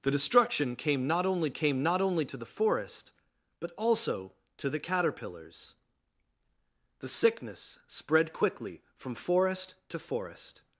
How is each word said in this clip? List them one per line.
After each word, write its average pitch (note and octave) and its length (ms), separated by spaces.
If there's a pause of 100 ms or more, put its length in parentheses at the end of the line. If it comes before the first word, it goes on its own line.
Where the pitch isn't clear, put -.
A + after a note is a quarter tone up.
The C#3 80
destruction C#3+ 640
came C3+ 300
not E3+ 200
only F3 260
came C#3 300
not F3 200
only F3 260
to B2+ 120
the A#2 80
forest, D3+ 680 (480)
but E3+ 180
also D3+ 560 (240)
to C#3 120
the C#3+ 100
caterpillars. A#2+ 920 (1300)
The C3+ 80
sickness - 760
spread D#3+ 480
quickly A2+ 480 (140)
from B2 200
forest F#3 600 (140)
to D#3+ 100
forest. - 600 (180)